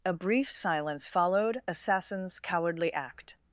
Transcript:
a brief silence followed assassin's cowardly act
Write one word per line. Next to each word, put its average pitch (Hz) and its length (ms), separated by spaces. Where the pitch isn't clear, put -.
a 185 100
brief 208 380
silence 151 560
followed 202 600
assassin's 190 720
cowardly 170 540
act - 420